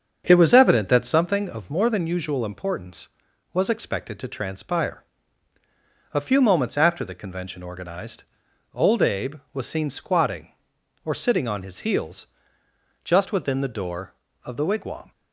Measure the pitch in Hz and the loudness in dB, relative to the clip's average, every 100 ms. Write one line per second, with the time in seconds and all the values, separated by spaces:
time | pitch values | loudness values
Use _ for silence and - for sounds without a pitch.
0 | _ _ - 180 160 240 233 120 98 123 | _ _ 4 6 8 8 8 4 4 2
1 | - 156 175 202 202 120 90 147 233 214 | 4 0 2 -4 -4 -8 -6 -2 0 0
2 | 165 175 151 139 107 101 196 160 90 - | -2 -4 -2 -2 -4 -4 -4 -4 -6 -10
3 | - _ _ _ _ 180 190 - - 95 | -12 _ _ _ _ -2 0 -2 -2 -6
4 | - 101 127 - 98 98 - 175 113 - | -6 -10 -10 -6 -6 -6 -4 -2 -2 -6
5 | _ _ _ _ _ _ _ _ _ _ | _ _ _ _ _ _ _ _ _ _
6 | _ 151 - 269 240 170 123 - 160 - | _ -6 2 4 4 4 2 2 0 0
7 | 95 90 98 92 92 92 90 90 87 85 | -8 -8 -10 -8 -10 -10 -12 -10 -10 -10
8 | 110 - _ _ _ _ _ 120 165 226 | -10 -12 _ _ _ _ _ 0 2 4
9 | 143 98 123 151 _ 139 - 160 151 - | 2 0 -4 -8 _ -8 -4 -2 -2 -4
10 | - 180 131 85 76 _ _ _ _ _ | 0 0 2 -2 -12 _ _ _ _ _
11 | 160 143 - 196 123 104 92 90 214 180 | -6 -2 0 0 0 -4 -6 -6 -2 -2
12 | 80 - - _ _ _ _ _ _ _ | -2 -10 -16 _ _ _ _ _ _ _
13 | - 175 190 190 - 135 135 110 92 87 | 2 2 2 -2 -2 -2 -2 -4 -4 -4
14 | 95 _ _ _ - 120 160 208 - 69 | -8 _ _ _ -10 -4 -2 -2 -6 -10
15 | - _ _ | -12 _ _